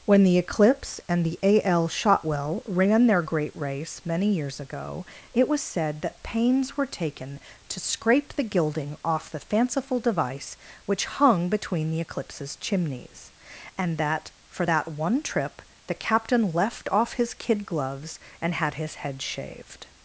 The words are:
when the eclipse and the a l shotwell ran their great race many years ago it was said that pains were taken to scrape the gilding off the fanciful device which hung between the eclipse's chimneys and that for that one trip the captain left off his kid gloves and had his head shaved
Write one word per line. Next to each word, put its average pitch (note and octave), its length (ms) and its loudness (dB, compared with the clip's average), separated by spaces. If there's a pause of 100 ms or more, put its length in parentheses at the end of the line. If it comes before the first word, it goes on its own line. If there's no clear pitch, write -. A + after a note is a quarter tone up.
when G3+ 180 8
the F3+ 160 6
eclipse - 680 2
and F3 160 2
the E3 200 0
a G3+ 180 6
l E3+ 260 2
shotwell D#3 760 0
ran G3+ 400 4
their G3+ 160 6
great D3+ 340 -2
race C#3+ 480 -6
many F3+ 300 0
years C#3+ 260 -4
ago C#3+ 460 -10 (260)
it B3+ 160 4
was D4 140 0
said D#3 400 -4
that - 220 -8
pains B3+ 520 0
were C#4 120 -2
taken C#3+ 520 -6 (300)
to - 100 -8
scrape - 560 0
the C#4+ 80 -2
gilding D3+ 640 -2
off D#3+ 240 -2
the D3+ 100 -8
fanciful B3 600 0
device D#3 580 -2 (300)
which G3 180 -2
hung F#3 440 4
between D#3+ 420 -2
the D#3+ 100 -2
eclipse's - 560 -8
chimneys - 760 -4 (440)
and E3+ 200 -2
that D3+ 340 -2 (160)
for - 180 -4
that E3 280 2
one E3 320 0
trip - 400 -4 (240)
the F3 80 -4
captain A3+ 580 0
left F3+ 380 -2
off A3+ 240 2
his A#3+ 200 -2
kid G#3 300 -2
gloves C#3+ 560 -6 (220)
and E3+ 140 -2
had D3+ 180 0
his D#3 220 -6
head C3+ 260 -6
shaved - 640 -10 (200)